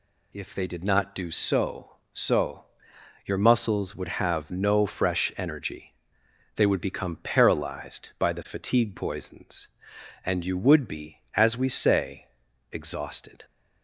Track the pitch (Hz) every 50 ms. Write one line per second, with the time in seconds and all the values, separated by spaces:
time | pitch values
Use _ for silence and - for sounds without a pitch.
0 | _ _ _ _ _ _ - 101 95 - - 98 95 87 87 82 87 101 98 98
1 | 98 - - - 90 85 - - - - 143 127 101 73 67 - - - - _
2 | _ _ _ - - - 127 110 90 73 73 - - _ _ _ _ - - -
3 | - - _ _ _ - 101 95 101 117 120 - - - 107 104 98 90 - -
4 | 92 80 - - 101 87 87 80 78 - 92 92 98 101 104 104 104 98 - -
5 | 101 90 85 - - - - - 95 85 78 76 - - 73 - - _ _ _
6 | _ _ _ _ _ _ _ _ _ _ _ - 107 101 98 90 - 95 - -
7 | 101 90 82 - _ - - 135 123 107 90 76 71 69 69 71 71 - - -
8 | - - _ _ - 87 87 85 82 - - 85 - - - 123 117 107 92 -
9 | 95 82 73 76 - - - - - _ - - - _ _ _ - - - -
10 | - - - - - 95 95 90 82 92 92 92 101 131 151 160 127 - 80 78
11 | 76 73 - _ _ _ - 98 110 113 110 117 131 131 - - - 139 101 82
12 | 69 67 69 - _ _ _ _ _ _ _ _ _ _ - 80 76 - - 78
13 | 73 - - - - - - _ - _ _ _ _ _ _ _